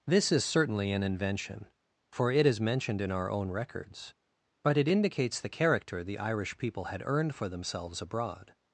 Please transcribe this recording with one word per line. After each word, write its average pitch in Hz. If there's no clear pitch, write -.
This 180
is 147
certainly 107
an 98
invention, 98
for 123
it 147
is 120
mentioned 110
in 95
our 92
own 101
records; -
but 147
it 143
indicates 170
the -
character 110
the 101
Irish 104
people 101
had 95
earned 151
for 101
themselves 87
abroad. 98